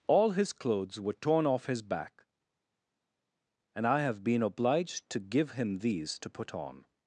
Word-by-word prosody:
"All 220 +2 +7
his 205 0 +1
clothes 100 -4 -2
were 105 0 -2
torn 155 +5 +3
off 130 -2 +2
his 125 -3 -2
back, 105 - -7 1.5
and 110 +2 -2
I 140 +5 +4
have 120 -9 -1
been 115 +1 +3
obliged 125 - 0
to 120 - -2
give 130 +9 0
him 110 -8 -2
these 95 -7 -2
to - - -10
put - - -10
on." - - -9
120 Hz, 170 wpm, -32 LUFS, 105-145 Hz, 1.5 s, All